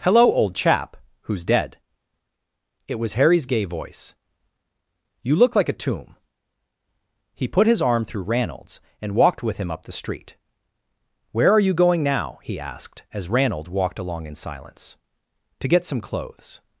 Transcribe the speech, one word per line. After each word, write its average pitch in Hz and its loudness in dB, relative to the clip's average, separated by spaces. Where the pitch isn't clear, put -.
"Hello, 220 6
old 107 2
chap, 110 0
who's 90 -4
dead?" 87 0
It 131 -4
was 113 -4
Harry's 151 4
gay 120 0
voice. 85 -8
"You 135 0
look 240 4
like 196 2
a 135 -6
tomb." 85 -4
He 131 -4
put 208 4
his 214 2
arm 120 2
through 98 -6
Ranald's 110 -4
and 104 -6
walked 139 4
with 113 -2
him 90 -4
up 82 -6
the - -8
street. - -10
"Where 127 4
are 214 6
you 190 2
going 175 4
now?" 131 -2
he 92 -6
asked, 69 -10
as 92 -6
Ranald 101 -2
walked 92 -2
along 85 -6
in 76 -10
silence. - -10
"To - -4
get 131 2
some 123 -2
clothes." - -8